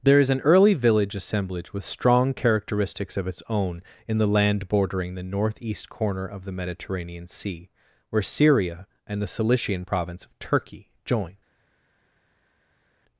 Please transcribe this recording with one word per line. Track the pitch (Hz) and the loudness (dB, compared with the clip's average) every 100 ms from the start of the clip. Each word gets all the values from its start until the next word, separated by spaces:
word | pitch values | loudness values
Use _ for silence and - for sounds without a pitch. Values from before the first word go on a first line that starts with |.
There | 135 143 | 6 6
is | 131 | 4
an | 131 | 2
early | 143 185 208 | 4 6 6
village | 165 117 107 101 | 6 4 4 2
assemblage | 101 - 104 92 90 - | -4 -4 -2 -2 -6 -6
with | 98 | -8
strong | - - 123 123 131 | -8 0 2 4 2
characteristics | 131 120 107 - 104 98 - - - | 0 0 0 0 -2 -2 -4 -6 -4
of | 90 | -6
its | - - | -8 -4
own | 110 95 87 - - - | -2 -2 -6 -14 -20 -4
in | 110 | 0
the | 107 | 2
land | 104 104 101 92 | 4 2 0 0
bordering | 104 95 95 90 | 0 0 -2 -6
the | 92 | -8
northeast | 92 98 107 - 117 104 - | -6 -2 -2 -4 -8 -8 -10
corner | - 107 95 | -4 -4 -2
of | 98 101 | -6 -10
the | 95 | -10
Mediterranean | 92 90 87 - 92 85 87 87 | -8 -6 -8 -8 -8 -6 -12 -14
Sea, | - 104 85 90 _ _ _ _ | -8 -8 -8 -14 _ _ _ _
where | 110 | -2
Syria | - - 151 127 90 85 - _ | 0 4 4 4 0 -6 -16 _
and | - 104 | -8 -4
the | 101 | -4
Cilician | - 110 123 - 92 | -2 0 0 0 -6
province | 90 92 87 90 | -2 -4 -4 -10
of | - _ | -16 _
Turkey | - 139 - - _ _ | -2 -2 -2 -20 _ _
join. | - 117 87 98 _ _ _ _ _ _ _ _ _ _ _ _ _ _ _ _ _ | -4 -2 -2 -12 _ _ _ _ _ _ _ _ _ _ _ _ _ _ _ _ _